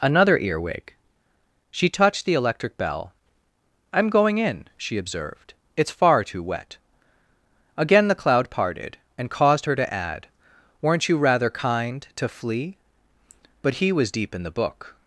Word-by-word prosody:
Another 175 +8 +6
earwig. 85 -4 -6 0.7
She 180 - +1
touched 200 +3 +3
the 185 - +2
electric 120 -6 -1
bell. - - -6 0.8
"I'm 200 +3 +3
going 215 0 +4
in," 220 -2 -2
she 110 - -6
observed. 95 -2 -8 0.2
"It's - - +1
far - - +5
too 90 - -9
wet." 90 +2 -8 1.0
Again 200 +7 +6
the 195 - +3
cloud 125 -6 +2
parted - - -5 0.2
and 125 0 -7
caused 145 +1 +3
her 140 -2 +1
to 130 -1 -1
add, 90 -5 -6 0.5
"Weren't 165 +3 +1
you 170 - +4
rather 125 -4 +3
kind 120 +2 -4
to 125 - -3
Flea?" 125 - -6 0.8
But - - +1
he 190 0 +1
was 135 - +1
deep 105 -1 -5
in 90 - -8
the 85 - -9
book. - - -6
135 Hz, 150 wpm, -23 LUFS, 115-185 Hz, 1.0 s, Another